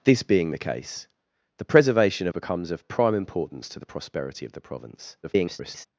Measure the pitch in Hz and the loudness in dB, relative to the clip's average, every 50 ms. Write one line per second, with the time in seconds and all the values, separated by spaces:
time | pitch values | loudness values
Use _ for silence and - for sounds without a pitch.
0 | _ 135 131 123 - - 104 92 85 82 71 - - 76 60 62 65 - - - | _ 6 4 4 4 2 4 4 4 0 -4 -6 -6 -6 -6 -6 -8 -12 -16 -16
1 | - _ _ _ _ _ _ _ _ _ _ - - - - 156 139 131 117 113 | -18 _ _ _ _ _ _ _ _ _ _ -16 -6 6 6 8 8 8 4 4
2 | 107 98 - - 95 90 82 87 - - 92 87 87 82 85 80 _ _ - - | 4 4 2 0 -4 -2 -2 -4 -4 -4 -4 -4 -2 -6 -6 -8 _ _ 0 0
3 | 120 113 107 101 92 - - 90 78 73 73 65 60 - - - - - - 76 | 2 2 2 0 -4 -4 -4 -4 -4 -4 -8 -16 -14 -14 -16 -16 -18 -12 -12 -12
4 | - - - 78 67 67 69 - 67 58 - 69 _ - 69 60 58 58 58 _ | -12 -8 -6 -6 -6 -6 -8 -10 -12 -12 -12 -16 _ -12 -14 -12 -12 -16 -18 _
5 | - - - _ - 80 - 98 90 85 - - - - - - - _ _ | -20 -20 -20 _ -12 -2 0 0 0 0 -6 -10 -12 -14 -14 -16 -18 _ _